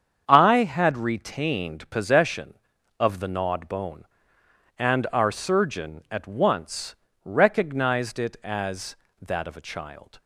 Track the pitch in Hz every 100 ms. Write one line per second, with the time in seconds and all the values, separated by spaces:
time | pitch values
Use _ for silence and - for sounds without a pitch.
0 | _ _ - 143 180 240 202 135 175 127
1 | 117 113 - - 156 113 87 78 - 113
2 | 101 139 165 - 78 - _ _ _ _
3 | 117 95 95 92 92 90 85 95 95 78
4 | - _ _ _ _ _ _ - 123 131
5 | 117 123 107 - - 190 185 95 78 78
6 | _ 107 95 107 190 101 80 - - -
7 | _ _ 92 107 208 214 165 135 131 123
8 | 120 - 117 - 101 104 98 95 - -
9 | _ _ 95 87 80 80 - - 73 71
10 | - -